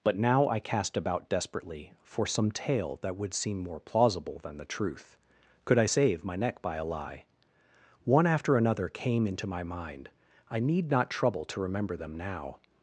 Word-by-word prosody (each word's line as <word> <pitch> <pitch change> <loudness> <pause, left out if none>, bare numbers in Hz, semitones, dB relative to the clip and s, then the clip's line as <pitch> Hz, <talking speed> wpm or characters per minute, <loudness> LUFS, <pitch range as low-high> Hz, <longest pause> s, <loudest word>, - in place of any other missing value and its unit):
"But 105 -3 +3
now 125 +6 +5
I 110 - +1
cast - - -2
about - - -2
desperately 75 -3 -4
for - - -3
some 105 -2 +1
tale - - -2
that 95 -1 -4
would 100 -1 -6
seem 105 -2 -1
more 90 -4 -8
plausible 110 -2 +2
than 75 - -12
the 75 - -11
truth. - - -6 0.5
Could 125 - +5
I 115 - +7
save 110 - +3
my 90 -3 -5
neck 120 +7 -2
by 80 - -4
a 80 - -4
lie? 80 -2 -7 0.8
One 145 +7 +7
after 155 -3 +4
another 110 -6 +3
came 115 +3 0
into 95 +2 -4
my 90 -3 -4
mind; 85 -6 -9 0.4
I 115 - -2
need 160 +7 +1
not 125 -4 +3
trouble 75 - +1
to 100 - -6
remember 95 -1 -3
them 80 -1 -10
now. 85 -5 -8
100 Hz, 185 wpm, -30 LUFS, 85-120 Hz, 0.8 s, I